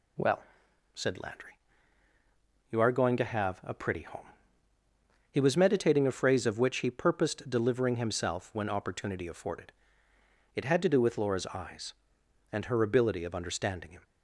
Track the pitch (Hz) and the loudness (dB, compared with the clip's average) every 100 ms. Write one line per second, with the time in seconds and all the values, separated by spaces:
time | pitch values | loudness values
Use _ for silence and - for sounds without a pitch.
0 | _ - 107 - - _ _ _ _ - | _ -2 0 0 -6 _ _ _ _ -6
1 | 110 92 - - - - _ _ _ _ | -4 -4 -12 -12 -18 -20 _ _ _ _
2 | _ _ _ _ _ _ _ 113 117 127 | _ _ _ _ _ _ _ 4 4 4
3 | 123 123 110 110 95 90 - 117 - 87 | 2 2 0 0 -2 -4 -10 -6 -4 -4
4 | - - - - _ _ _ _ _ _ | -8 -16 -16 -20 _ _ _ _ _ _
5 | _ _ _ 147 135 135 190 196 165 143 | _ _ _ 2 2 4 4 4 4 4
6 | 135 - 131 131 117 107 127 - 127 - | 2 2 2 4 2 0 0 0 -4 0
7 | 131 127 160 - 135 120 117 123 127 120 | -2 2 -2 -2 -4 0 0 2 0 0
8 | 117 - 92 87 - 110 104 101 98 92 | -2 -2 -2 -4 -6 -4 -2 -2 -4 -6
9 | 104 92 85 85 98 82 - _ _ _ | -6 -6 -8 -8 -8 -8 -12 _ _ _
10 | _ _ _ _ _ - 123 170 180 143 | _ _ _ _ _ -8 0 2 4 4
11 | 117 - 104 95 - 95 82 - - _ | 2 0 -2 -2 -4 -10 -12 -14 -16 _
12 | _ _ _ _ _ 107 101 120 107 123 | _ _ _ _ _ -6 -2 0 4 4
13 | 117 90 85 90 87 - 107 90 - - | 2 -2 -6 -6 -8 -4 -4 -4 -12 -20
14 | _ _ | _ _